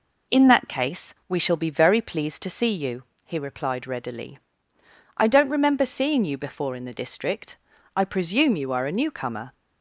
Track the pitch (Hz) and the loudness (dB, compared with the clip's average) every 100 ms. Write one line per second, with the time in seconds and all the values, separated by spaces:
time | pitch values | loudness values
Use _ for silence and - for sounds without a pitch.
0 | _ _ _ 262 262 240 - - 127 180 | _ _ _ 6 8 6 2 -4 -4 -4
1 | - - _ 180 - 165 160 143 160 226 | -10 -12 _ -2 0 0 -2 2 4 4
2 | - 160 151 - 185 - 240 190 139 123 | 0 -6 -6 -6 -10 -2 -2 -2 -6 -8
3 | _ _ _ 165 139 - 139 127 127 123 | _ _ _ -8 -8 -6 -4 -4 -6 -8
4 | 120 117 123 - _ _ _ _ _ _ | -6 -10 -12 -16 _ _ _ _ _ _
5 | _ - 220 277 277 294 285 277 262 - | _ 0 4 6 4 2 2 2 0 0
6 | 277 285 175 139 143 - 139 127 123 123 | 0 2 0 -2 -6 -6 -6 -4 -8 -8
7 | 127 - 147 196 - - _ _ _ - | -8 -4 -4 -4 -10 -20 _ _ _ -2
8 | 190 190 170 214 302 175 135 127 135 196 | 0 -2 0 2 2 2 -2 -2 -2 -2
9 | 302 - 127 110 127 _ _ _ | -2 -4 -6 -6 -10 _ _ _